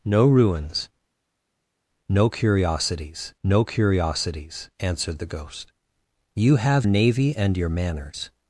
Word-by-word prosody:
'No 105 +2 +4
ruins! 90 - +2 1.2
no 100 +4 +3
curiosities 85 -7 -2
no 100 +4 +3
curiosities!' 85 -7 -2
answered 85 -3 -4
the - - -9
Ghost; - - -12 0.6
'you 130 +8 +4
have 140 -1 +1
navy 120 +8 +2
and 100 -2 -1
your 85 -2 -2
manners. 80 -4 -6
95 Hz, 105 wpm, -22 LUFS, 80-110 Hz, 1.2 s, No